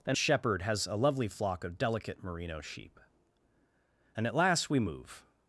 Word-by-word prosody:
An - - +1
shepherd - - +3
has 105 -4 0
a 105 - -5
lovely 130 -1 +2
flock 95 -1 -4
of 90 -1 -8
delicate 115 -2 -2
merino 85 -3 -8
sheep. 75 - -13 1.2
And 110 - -1
at 115 - -2
last 170 -1 +4
we 140 -3 +4
move. 75 - -6
105 Hz, 165 wpm, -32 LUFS, 90-125 Hz, 1.2 s, last